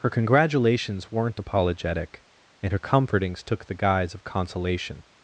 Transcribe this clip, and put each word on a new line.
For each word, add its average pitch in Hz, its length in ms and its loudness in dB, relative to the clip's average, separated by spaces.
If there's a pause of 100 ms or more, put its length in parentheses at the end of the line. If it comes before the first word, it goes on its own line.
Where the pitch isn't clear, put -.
Her 127 80 0
congratulations 120 1040 2
weren't 113 300 -2
apologetic, 85 840 -2 (380)
and 95 100 -2
her 98 100 0
comfortings 98 680 0
took - 180 -4
the - 120 -8
guise 95 380 0
of - 120 -18
consolation. 90 800 -4 (200)